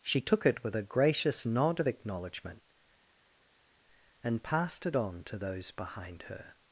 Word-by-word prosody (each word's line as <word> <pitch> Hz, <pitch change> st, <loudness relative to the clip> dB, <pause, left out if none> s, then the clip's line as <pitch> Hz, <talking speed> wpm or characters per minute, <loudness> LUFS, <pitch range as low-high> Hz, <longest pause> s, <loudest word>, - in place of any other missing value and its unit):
She 135 Hz, -, +2 dB
took 215 Hz, -, +2 dB
it -, -, +4 dB
with 110 Hz, -2 st, -4 dB
a 110 Hz, -, 0 dB
gracious 145 Hz, +8 st, +3 dB
nod 145 Hz, +9 st, +2 dB
of 165 Hz, -, +3 dB
acknowledgment, 95 Hz, -7 st, -5 dB, 1.6 s
and 115 Hz, -1 st, -2 dB
passed 170 Hz, +4 st, -1 dB
it 175 Hz, -, 0 dB
on 95 Hz, -8 st, -2 dB
to 105 Hz, -, -9 dB
those 95 Hz, -2 st, -6 dB
behind 90 Hz, -1 st, -10 dB
her. -, -, -14 dB
115 Hz, 150 wpm, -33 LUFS, 95-150 Hz, 1.6 s, it